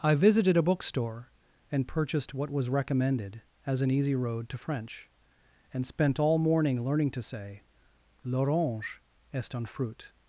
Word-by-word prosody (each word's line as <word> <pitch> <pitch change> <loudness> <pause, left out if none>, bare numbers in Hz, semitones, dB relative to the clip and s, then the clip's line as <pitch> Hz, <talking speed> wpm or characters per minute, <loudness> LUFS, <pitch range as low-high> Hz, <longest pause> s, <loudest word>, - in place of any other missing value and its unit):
I 155 0 +6
visited 200 +2 +6
a 170 - +6
bookstore 125 -9 -1 0.4
and 135 -3 0
purchased 150 -3 -2
what 140 +2 -3
was 135 -3 -1
recommended 130 -6 0 0.2
as 135 -1 0
an 135 - +3
easy 140 +1 +2
road 115 -2 -3
to 125 - -8
French, 120 -5 -7 0.6
and 130 0 -2
spent 140 0 +1
all 155 +2 +4
morning 160 -6 +3
learning 145 +3 +1
to 125 -1 -6
say, 100 -1 -7 0.6
"l'orange 130 -2 -1 0.3
est 130 -1 -4
un 120 -2 -4
fruit." 115 -2 -7
135 Hz, 150 wpm, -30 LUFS, 120-150 Hz, 0.6 s, I